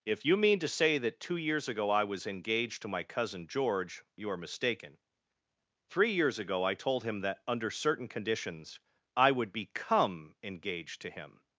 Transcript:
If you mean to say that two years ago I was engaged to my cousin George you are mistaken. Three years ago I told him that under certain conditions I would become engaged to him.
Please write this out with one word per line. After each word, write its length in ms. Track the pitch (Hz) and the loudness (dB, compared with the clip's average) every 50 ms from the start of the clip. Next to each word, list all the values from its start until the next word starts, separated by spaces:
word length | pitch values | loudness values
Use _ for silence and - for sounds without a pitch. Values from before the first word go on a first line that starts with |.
| _ | _
If 200 | 110 107 - - | -2 -4 0 4
you 140 | 143 180 | 4 4
mean 220 | 208 214 208 208 185 | 6 6 4 4 4
to 80 | 160 | 2
say 300 | 139 - - 165 160 151 | -4 0 2 4 4 4
that 220 | 139 120 113 - _ | 2 0 0 -2 _
two 160 | - - 180 | -4 -4 -2
years 320 | 170 160 156 156 151 139 | -2 0 0 0 0 -2
ago 220 | - 117 110 104 101 | -2 -2 0 2 4
I 160 | 104 104 104 | 4 4 4
was 200 | 101 101 92 - | 2 -2 -4 -4
engaged 560 | 107 98 92 82 110 110 117 120 117 - - | -6 -6 -6 -2 -2 0 0 0 -4 -6 -10
to 60 | - | -6
my 160 | 107 95 90 85 | -4 -4 -4 -6
cousin 440 | - - 123 117 104 101 90 85 | -4 -4 -4 -4 -2 -4 -8 -10
George 560 | 78 - 135 135 120 101 95 92 85 - - _ _ _ | -4 -2 0 0 2 2 0 -2 -4 -10 -16 _ _ _
you 140 | - 104 104 | -10 -6 -6
are 80 | 95 | -6
mistaken. 600 | 87 87 - - - - 123 113 - - 73 76 _ _ _ _ _ _ _ _ _ _ _ _ _ _ _ _ _ _ _ | -6 -6 -10 -8 -2 -2 -2 -2 -2 -10 -20 -20 _ _ _ _ _ _ _ _ _ _ _ _ _ _ _ _ _ _ _
Three 220 | - 170 208 233 | 2 2 2 4
years 280 | 208 180 160 135 107 107 | 4 4 2 2 2 0
ago 240 | 101 90 98 92 92 | -2 0 0 2 2
I 100 | 95 98 | 2 0
told 300 | - - 135 131 127 110 | 0 0 0 0 0 0
him 160 | 117 107 101 | -2 -4 -2
that 220 | 95 98 95 _ _ | -2 -2 -4 _ _
under 240 | - 120 117 113 104 | -4 -4 -2 -2 -4
certain 380 | - - - 151 156 - 127 | -4 0 0 0 0 0 -6
conditions 720 | 110 - 117 101 107 113 - - 98 85 80 78 - - - _ _ _ _ _ _ _ | -8 -6 -4 -2 -2 -2 -2 -2 -8 -8 -10 -14 -16 -18 -20 _ _ _ _ _ _ _
I 140 | 127 127 139 | 4 6 6
would 200 | 139 123 117 101 | 6 4 -2 -2
become 840 | - 113 101 _ _ - - - 226 208 151 104 90 80 78 80 - _ | -4 -8 -8 _ _ -12 0 2 4 4 4 2 0 -6 -12 -16 -18 _
engaged 600 | - 101 95 82 78 101 90 85 80 - - - | -10 -10 -10 -6 -6 -6 -6 -4 -8 -10 -12 -10
to 80 | - 87 | -10 -10
him. 320 | - 90 78 69 50 50 _ _ _ | -10 -10 -14 -14 -16 _ _ _ _